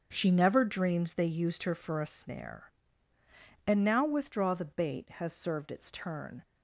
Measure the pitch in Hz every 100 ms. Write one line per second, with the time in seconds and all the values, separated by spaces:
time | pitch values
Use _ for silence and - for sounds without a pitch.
0 | _ - 190 180 185 247 220 190 180 175
1 | 170 - 170 160 170 - 180 165 - 156
2 | 151 - - - 55 57 - _ _ _
3 | _ _ _ - - _ - 208 208 226
4 | 302 294 277 214 190 180 156 - 160 135
5 | - - 170 - 180 156 147 - - -
6 | 180 151 139 156 - _